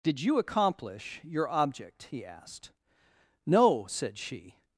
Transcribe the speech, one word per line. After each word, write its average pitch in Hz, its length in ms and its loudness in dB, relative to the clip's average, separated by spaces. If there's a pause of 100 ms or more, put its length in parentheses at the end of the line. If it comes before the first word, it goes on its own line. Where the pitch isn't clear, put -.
'Did 143 180 0
you 262 180 2
accomplish 165 840 -2
your 160 240 -2
object?' 139 600 -2
he 117 160 -8
asked. - 460 -18 (760)
'No,' 170 400 6
said 101 320 -8
she. 92 420 -14 (200)